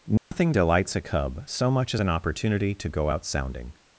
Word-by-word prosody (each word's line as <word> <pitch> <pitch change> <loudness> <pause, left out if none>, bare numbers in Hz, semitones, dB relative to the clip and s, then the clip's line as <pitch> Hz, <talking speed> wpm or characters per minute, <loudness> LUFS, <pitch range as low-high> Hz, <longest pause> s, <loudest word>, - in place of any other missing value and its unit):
Nothing 160 - +1
delights 90 - +3
a - - -1
cub 70 -3 -3
so 125 0 0
much 130 -1 +1
as 115 - 0
an 100 -3 +1
opportunity 100 +5 0
to 105 +2 -6
go 75 0 -1
out 75 0 -1
sounding. 65 -2 -5
95 Hz, 195 wpm, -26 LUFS, 75-110 Hz, -, delights